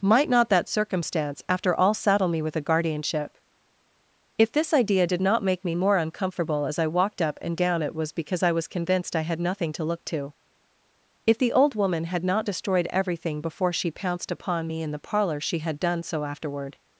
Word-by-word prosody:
Might 220 +9 +5
not 240 -2 +5
that 185 -4 +4
circumstance 170 -8 -2
after 180 -1 +1
all 190 +3 +4
saddle 200 -3 +3
me 165 -2 -1
with 155 0 -4
a 160 - 0
guardianship? 155 -1 -1 1.0
If 225 0 +6
this 305 +2 0
idea 205 -10 +4
did 175 +1 0
not 195 +3 +2
make 185 0 0
me 170 -1 -1
more 195 +2 +3
uncomfortable 160 -3 -2
as 155 +4 -3
I 160 - +2
walked 180 +3 0
up 150 -2 0
and 170 -1 -4
down 180 -2 +1
it 150 - -3
was 160 -1 -4
because 170 +2 -3
I 175 -2 +4
was 165 -1 -1
convinced 180 +1 -1
I 160 - +1
had 165 +1 -3
nothing 175 -3 -2
to 160 - -4
look 170 +1 -4
to. 145 -3 -4 0.9
If 225 0 +5
the 245 -2 +2
old 275 -3 +5
woman 180 -5 0
had 175 0 -3
not 195 +4 +1
destroyed 185 -3 0
everything 170 -5 -2
before 175 +3 -1
she 170 0 0
pounced 175 +1 -4
upon 170 -3 -3
me 160 0 -4
in 155 -2 -4
the 150 - -6
parlor 185 -5 -1
she 165 +2 -1
had 155 -2 -4
done 175 -1 0
so 155 -3 -3
afterward. 145 -1 -6
175 Hz, 210 wpm, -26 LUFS, 160-190 Hz, 1.0 s, If